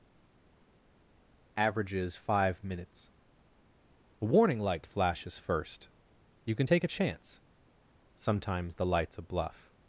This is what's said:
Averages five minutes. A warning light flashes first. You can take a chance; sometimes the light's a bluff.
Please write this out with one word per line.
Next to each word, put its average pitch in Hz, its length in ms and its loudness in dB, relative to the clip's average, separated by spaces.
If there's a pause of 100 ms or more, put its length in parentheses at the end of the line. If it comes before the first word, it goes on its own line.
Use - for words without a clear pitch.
(1600)
Averages 98 580 0
five 98 480 0
minutes. 90 460 -10 (1120)
A 110 40 -2
warning 139 360 4
light 92 240 0
flashes 87 520 -2
first. - 520 -4 (560)
You 110 100 -2
can 131 100 0
take 170 220 2
a 170 60 -2
chance; - 520 -4 (760)
sometimes 90 600 -2
the 90 100 0
light's 85 320 0
a - 40 -12
bluff. 82 520 -6 (140)